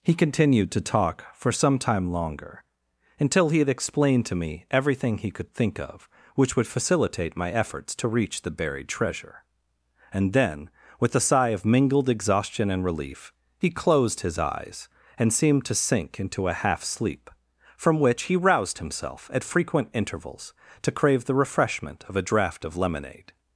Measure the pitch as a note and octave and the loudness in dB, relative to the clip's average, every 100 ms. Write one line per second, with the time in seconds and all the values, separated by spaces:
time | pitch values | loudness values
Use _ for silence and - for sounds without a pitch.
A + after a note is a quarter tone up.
0 | - E3 D#3+ - D3+ A#2+ F#2 G#2+ - A2+ | 0 2 0 4 4 4 4 -2 0 2
1 | E2+ - - - B2+ - D3 C3 B2+ G#2 | 2 -2 -18 -4 -2 2 2 2 0 0
2 | F2+ F2 D#2+ D2 - - _ _ _ _ | 0 -2 -4 -6 -14 -18 _ _ _ _
3 | _ _ C#3+ F#3+ D#3+ D#3+ C#3 B2+ - - | _ _ 2 4 4 2 2 0 -4 0
4 | C#3+ B2+ A2+ F2+ D#2+ D#2 _ C3 C#3+ B2+ | 2 2 0 -4 -4 -8 _ 0 0 0
5 | B2+ G#2+ G#2 - - - A2+ - C#2 - | -2 -2 -6 -8 -12 -2 -2 -2 -12 -12
6 | - _ - - C3 - A2+ - - F3 | -20 _ -8 0 2 2 -2 -4 0 0
7 | G#2 - E2 F2+ F2 A2 G#2+ C#2+ - - | 0 -2 -6 -4 -2 -2 -2 -6 -12 -6
8 | A#2+ A#2 G2 - - D#2+ D#2+ C#2 C#2 - | -2 0 -2 -4 -8 -4 -4 -6 -10 -4
9 | G#2 - - - _ _ _ _ _ _ | -2 -4 -14 -20 _ _ _ _ _ _
10 | _ G2 G2 B2 A2+ D2+ - _ - - | _ -2 2 2 2 -2 -14 _ -20 -2
11 | A#2+ C3 - C#3 B2 G2+ G#2+ B2 C#3 C#3 | 0 2 2 4 2 0 4 4 4 2
12 | C3 A2 F#2+ G2 G2+ - G#2 F#2 F2+ D#2+ | 2 0 2 0 0 -2 0 0 -2 -2
13 | C#2 C2+ - _ _ _ F3 E3+ - D3+ | -6 -10 -20 _ _ _ -2 0 4 4
14 | A#2 - F2+ E2 D2 C#2 - - - _ | 4 0 -4 -2 -4 -4 -10 -16 -20 _
15 | _ - A2+ - D#3 C#3+ - G#2+ - A#2+ | _ 0 0 4 2 2 0 -4 0 -2
16 | - - G2 - F#2 E2+ G#2 F2 - - | -2 -8 -6 -2 -2 0 0 -2 -4 -4
17 | G#2+ C#2+ - - _ _ _ - E3+ D#3 | -4 -4 -16 -20 _ _ _ 0 2 4
18 | C3+ A#2+ - F3+ F#3 D#3+ F#2+ - D#2+ - | 2 2 -2 0 2 2 0 -6 -8 -8
19 | C2 C2 - C3 - F3 E3 D#3 A#2 A#2 | -10 -12 -6 -6 -2 -2 0 -2 -2 -4
20 | G2+ - C#2 - - _ - - - C3 | -4 -6 -12 -16 -18 _ -20 -4 -4 2
21 | D3+ C3 A#2+ C3+ C#3 - A#2+ - D2 - | 2 2 2 0 0 2 0 -2 -10 -14
22 | - G2 F#2 G#2+ F#2 - D#2+ E2+ F#2 D2+ | -4 -4 0 0 0 -4 -8 -2 -2 -2
23 | C2+ - - _ _ | -8 -16 -20 _ _